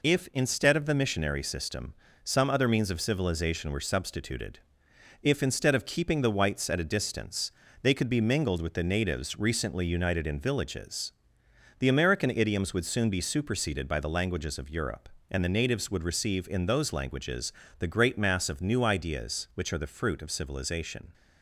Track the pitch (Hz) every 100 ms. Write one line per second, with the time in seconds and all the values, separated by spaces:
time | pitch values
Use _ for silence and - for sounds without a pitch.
0 | 147 175 - 135 127 - 139 151 147 143
1 | 135 - 76 71 67 67 - 65 60 -
2 | - - - 139 135 131 127 113 104 85
3 | - 95 90 80 82 80 78 71 - 95
4 | 87 85 - 64 53 - _ _ _ _
5 | - - 143 143 135 - 156 135 - -
6 | 170 156 120 98 98 98 - 87 80 104
7 | - - 50 - - _ - - 127 135
8 | 123 120 110 143 131 87 82 - 87 101
9 | 101 65 67 - 107 117 107 90 87 87
10 | 87 85 76 73 127 139 78 - 50 -
11 | - _ _ _ _ _ - - 131 135
12 | 175 196 135 113 107 101 95 92 85 123
13 | 113 95 - 151 147 104 - 71 67 76
14 | 73 85 92 87 76 71 71 80 67 52
15 | - - _ 95 87 101 123 110 - 95
16 | 85 - 110 95 - 95 90 131 151 76
17 | 67 67 - 62 - - - - 87 104
18 | 123 - 101 92 - 78 92 123 117 95
19 | 82 69 57 - - - 90 82 73 -
20 | 120 73 78 - 71 69 65 82 80 -
21 | - - _ _